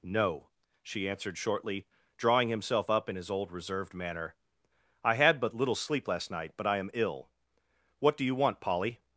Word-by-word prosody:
"No," 105 +5 0 0.3
she 95 - -4
answered 100 0 -5
shortly, 100 -1 -3 0.3
drawing 120 0 +5
himself 110 -1 0
up 110 0 +2
in - - -5
his 90 -2 -9
old 95 -2 -3
reserved 95 +2 -6
manner. 85 -2 -6 0.7
"I 115 0 +5
had 150 0 +8
but - - -1
little 130 +3 +1
sleep 145 -4 -2
last - - -2
night, 80 -2 -7
but 105 - -6
I 100 -1 +3
am 95 0 -5
ill. 90 - -2 0.7
What 150 0 +5
do 135 - -1
you 130 0 +1
want, 140 0 +2
Polly?" 115 +7 -1
100 Hz, 185 wpm, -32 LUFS, 90-120 Hz, 0.7 s, had